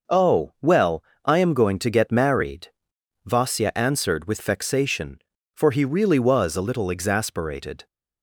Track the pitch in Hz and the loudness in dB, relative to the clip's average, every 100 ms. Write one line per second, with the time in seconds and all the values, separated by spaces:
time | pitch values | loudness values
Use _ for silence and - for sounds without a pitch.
0 | - 185 180 98 73 _ 143 170 90 80 | 2 2 4 2 0 _ 2 4 4 0
1 | _ _ - 160 180 131 104 98 120 110 | _ _ 0 2 2 2 2 2 0 0
2 | 113 113 139 123 71 69 - _ _ _ | 2 2 2 0 -2 -8 -18 _ _ _
3 | _ _ 101 120 127 - 101 - 123 143 | _ _ -2 -2 0 -2 -2 0 -2 -2
4 | - 78 87 107 - 101 - 131 139 - | -2 -4 -4 -6 -4 -4 -2 -2 -2 -4
5 | 71 67 _ _ _ - 156 120 135 165 | -8 -12 _ _ _ -2 0 0 -2 0
6 | 214 143 120 131 87 85 98 123 92 90 | 2 2 2 2 0 -2 -4 -4 -4 -4
7 | 98 101 - - 80 69 67 71 - _ | -2 -2 -2 -6 -8 -8 -10 -14 -18 _
8 | _ _ | _ _